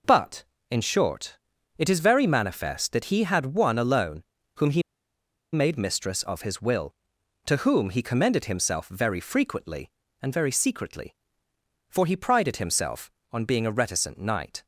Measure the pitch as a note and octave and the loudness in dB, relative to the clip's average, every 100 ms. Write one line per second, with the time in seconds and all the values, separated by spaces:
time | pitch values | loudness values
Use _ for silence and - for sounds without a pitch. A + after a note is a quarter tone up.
0 | - G#3+ - - _ _ _ A#2+ - G3 | 6 6 4 -14 _ _ _ -2 2 2
1 | A2 C#2 - - _ _ _ - D#3+ F3+ | 2 0 -12 -16 _ _ _ -4 0 4
2 | F#3 B3+ A#3+ C3+ G2+ - D#2 - - A#2 | 4 4 4 2 0 -4 -8 -4 -2 -2
3 | - G3+ F#3+ F3+ C3 F3 E3+ A#2 A#2+ C3 | 0 0 2 0 0 2 2 2 2 2
4 | E2+ D#2 - _ _ - D3 D3+ - _ | 0 -6 -14 _ _ -2 0 2 -2 _
5 | _ _ _ _ _ D#3+ C#3+ D#3+ F#2+ - | _ _ _ _ _ 0 0 0 -2 -2
6 | F#2+ F#2 - F2+ - F2+ A2+ A2+ D2 _ | -4 -4 -6 -6 -6 -4 -2 -2 -4 _
7 | _ _ _ _ - C#3+ C4+ B3 F#2+ G#2+ | _ _ _ _ -2 0 2 2 2 -2
8 | - A#2+ A3 F#3+ - F#2 - D#2+ - F#2 | 0 2 2 2 -2 -2 0 -2 -6 -2
9 | A#2 F2+ - C4+ C#4 - - D2+ C2 _ | -2 -2 -2 -2 0 -4 -8 -10 -10 _
10 | _ _ C3+ E3 D3 - C4 - - - | _ _ -4 -2 0 0 -2 -2 -10 -10
11 | - _ _ _ _ _ _ _ _ - | -14 _ _ _ _ _ _ _ _ 0
12 | F3 F#3 - B3 D3+ - F2 - D2+ A1+ | 0 0 2 2 2 -2 -2 -2 -2 -6
13 | - _ _ A#2 A2 A#2+ A2+ G#2+ A#2+ F2+ | -14 _ _ -6 0 0 0 0 -2 -2
14 | - - G2+ G2+ - - | -6 -6 -4 -4 -6 -14